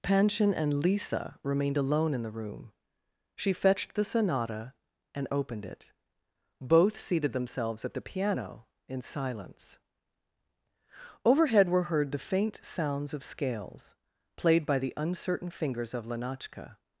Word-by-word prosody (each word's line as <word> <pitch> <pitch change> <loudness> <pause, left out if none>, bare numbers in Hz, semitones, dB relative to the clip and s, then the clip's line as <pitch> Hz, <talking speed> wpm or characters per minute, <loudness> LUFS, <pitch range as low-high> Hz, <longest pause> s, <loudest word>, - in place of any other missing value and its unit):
Panshin 205 +1 +4
and 150 -2 +1
Lisa 180 +8 0
remained 140 +1 0
alone 150 +2 +2
in 120 - -3
the 110 -1 -6
room; 110 -2 -9 0.6
she 195 - +1
fetched 195 +2 +2
the 210 - +2
sonata, 130 - -1 0.4
and 140 -1 -4
opened 130 -6 -3
it; 95 - -12 0.7
both 165 +10 +5
seated 160 -5 0
themselves 120 -3 -3
at - - -5
the - - -4
piano 195 - -3 0.2
in 130 -1 -6
silence. 125 -8 -7 1.5
Overhead 235 - +6
were 180 0 +4
heard 150 -5 0
the 145 -2 -5
faint 205 +2 0
sounds 145 -3 -2
of 145 -2 -5
scales, 120 -9 -5 0.4
played 165 -2 +4
by 140 -2 +2
the 130 -1 -2
uncertain 180 +3 -2
fingers 125 -8 -3
of 120 -2 -5
Lenotchka. 125 +3 -7
145 Hz, 135 wpm, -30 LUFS, 125-180 Hz, 1.5 s, Overhead